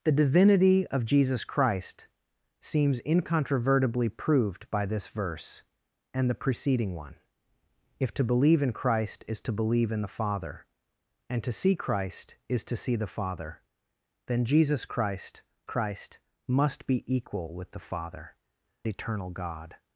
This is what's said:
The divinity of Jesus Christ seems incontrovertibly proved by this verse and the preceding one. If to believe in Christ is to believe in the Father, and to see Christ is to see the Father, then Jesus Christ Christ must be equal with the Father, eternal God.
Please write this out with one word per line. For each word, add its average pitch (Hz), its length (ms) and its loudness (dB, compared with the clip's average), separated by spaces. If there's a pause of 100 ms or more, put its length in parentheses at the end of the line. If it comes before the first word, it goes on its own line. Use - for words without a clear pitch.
The 151 220 4
divinity 190 600 6
of 123 180 0
Jesus 131 380 2
Christ - 640 -2 (520)
seems 143 420 0
incontrovertibly 135 1080 0
proved 117 640 0
by 104 160 -2
this 104 200 -4
verse 92 540 -6 (500)
and 131 160 0
the 120 80 0
preceding 117 600 -2
one. 73 220 -12 (840)
If 131 160 -2
to 139 80 0
believe 139 400 4
in 127 100 0
Christ 113 540 -2
is 110 140 -4
to - 100 -4
believe 110 400 2
in 107 100 -2
the 104 80 -2
Father, 98 580 -6 (640)
and 120 140 -2
to 123 80 -2
see 185 240 2
Christ - 600 -6 (100)
is 127 160 -2
to 117 140 -4
see - 180 -2
the 107 120 -4
Father, 85 540 -6 (680)
then 123 180 0
Jesus 143 400 2
Christ - 560 -4 (220)
Christ - 540 -6 (300)
must 135 400 0
be 127 180 0
equal 92 480 -4
with 90 160 -8
the - 100 -12
Father, 82 560 -8 (500)
eternal 101 440 -6
God. 82 460 -8 (180)